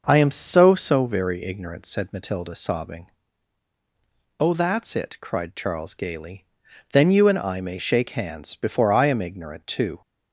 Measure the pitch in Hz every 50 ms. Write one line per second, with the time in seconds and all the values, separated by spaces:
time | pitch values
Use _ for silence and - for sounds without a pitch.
0 | _ - 143 151 147 143 139 - - - - 180 180 185 190 185 - - 147 135
1 | 131 120 110 95 92 92 90 90 85 92 92 104 90 85 85 - - - - 107
2 | 95 - - 95 - - 104 90 87 82 85 - - - 95 82 78 - 82 85
3 | 85 _ _ _ _ _ _ _ _ _ _ _ _ _ _ _ _ _ _ _
4 | _ _ _ _ _ _ _ _ 151 170 170 160 170 175 196 226 - - - 104
5 | - - - _ - - - 90 87 85 _ - - 101 85 80 80 80 - -
6 | 98 87 85 80 78 85 95 98 _ _ _ _ _ _ - - _ _ - 139
7 | 147 175 190 202 202 208 196 - - 98 92 92 92 90 90 90 - - 123 120
8 | 123 - - 127 98 82 78 78 71 - - _ - 107 - - 117 104 101 120
9 | 139 147 135 113 92 87 92 95 82 76 76 80 _ - - - 120 90 76 -
10 | _ _ _ _ _ _